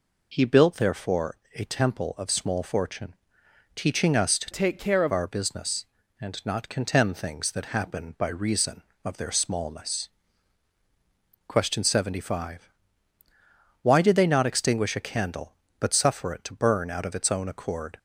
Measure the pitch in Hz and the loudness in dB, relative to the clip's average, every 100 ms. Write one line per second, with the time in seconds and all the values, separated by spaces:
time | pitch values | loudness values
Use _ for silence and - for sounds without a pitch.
0 | _ _ _ - 123 135 165 - 104 87 | _ _ _ 0 6 8 6 4 0 0
1 | - 90 80 - _ - 104 - 131 - | -2 -2 -2 -8 _ -10 -8 0 -2 0
2 | 85 - 95 - 101 90 - 107 90 - | -8 -6 -4 -4 -2 -4 -2 -2 -2 -8
3 | 87 - _ _ _ _ _ - 156 - | -14 -14 _ _ _ _ _ -4 -2 2
4 | 175 135 92 - - - 190 185 196 190 | 2 2 2 0 -4 -2 -2 -2 0 2
5 | 160 92 85 101 98 - - - - _ | 2 0 -2 -4 -4 -6 -6 -8 -10 _
6 | _ _ 101 92 107 104 - - 120 139 | _ _ -12 -8 -6 -6 -6 -6 2 4
7 | 104 87 87 76 - - - 113 92 85 | 4 0 -10 -6 -6 -6 -4 -4 -4 -8
8 | 82 - 85 87 107 107 - - _ _ | -10 -4 -4 -2 -2 0 -2 -6 _ _
9 | - - 78 - - 87 78 80 - - | -10 -6 -4 -2 -2 -4 -6 -8 -8 -6
10 | - _ _ _ _ _ _ _ _ _ | -8 _ _ _ _ _ _ _ _ _
11 | _ _ _ _ - 117 - - 98 107 | _ _ _ _ 0 0 0 -2 2 0
12 | 98 92 - 92 85 85 _ _ _ _ | 0 -6 -4 -6 -6 -12 _ _ _ _
13 | _ _ _ _ _ _ _ _ 123 143 | _ _ _ _ _ _ _ _ 6 6
14 | 190 190 180 143 127 - - 113 104 107 | 8 6 6 4 2 0 0 2 0 -2
15 | - 117 92 80 76 _ _ _ 104 - | -4 -4 -2 -6 -12 _ _ _ 0 2
16 | 143 - 90 82 - - 117 101 87 87 | 2 0 -8 -8 -10 2 2 2 0 -4
17 | 90 92 - 95 92 - - 82 78 - | -4 -4 -2 -2 -4 -6 -6 -6 -8 -12